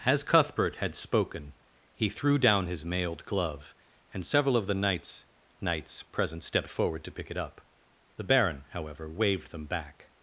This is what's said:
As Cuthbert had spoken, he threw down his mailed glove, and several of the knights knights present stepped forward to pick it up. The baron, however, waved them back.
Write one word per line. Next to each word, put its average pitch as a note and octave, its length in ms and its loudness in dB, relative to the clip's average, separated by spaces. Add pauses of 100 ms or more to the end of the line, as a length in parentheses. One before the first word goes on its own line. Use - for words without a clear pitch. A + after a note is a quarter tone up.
As C#3+ 200 2
Cuthbert C#3 540 4
had F#2 180 -2
spoken, E2+ 580 -2 (400)
he G#2+ 160 0
threw C#3+ 300 2
down G#2 260 6
his E2+ 180 -4
mailed E2+ 400 -2
glove, E2 520 -2 (360)
and F#2 140 -6
several C3+ 320 2
of G#2 80 2
the G2 80 0
knights G2 540 0 (340)
knights E2+ 400 -4
present E2+ 420 -4
stepped - 260 -2
forward E2 340 -2
to - 80 -12
pick - 180 -10
it E2+ 80 -6
up. D#2+ 240 -8 (560)
The G#2+ 60 -8
baron, F#2 460 2
however, D#2 420 -8
waved G2 400 0
them D#2 160 -8
back. D#2 440 -8 (120)